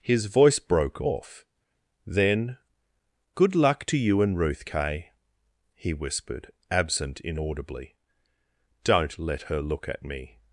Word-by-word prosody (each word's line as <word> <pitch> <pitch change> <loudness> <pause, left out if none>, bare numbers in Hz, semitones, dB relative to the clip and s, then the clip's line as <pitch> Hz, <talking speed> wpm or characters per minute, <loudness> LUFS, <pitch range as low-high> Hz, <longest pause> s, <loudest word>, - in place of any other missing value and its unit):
His 120 -3 +1
voice 135 +7 +7
broke - - 0
off. - - -5 0.6
Then, 105 +6 +2 0.8
"Good 190 +1 +4
luck 145 -3 +4
to 155 - +1
you 105 -6 +3
and 100 -2 +1
Ruth, 80 -4 -2
Kay," 75 +3 -4 0.6
he 85 - -4
whispered, 70 -3 -6 0.2
absent 80 -7 0
inaudibly. 75 -3 -8 0.9
"Don't - - +3
let - - -5
her 75 - -3
look 75 +1 -6
at - - -8
me." 65 -3 -11
90 Hz, 125 wpm, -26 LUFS, 75-120 Hz, 0.9 s, voice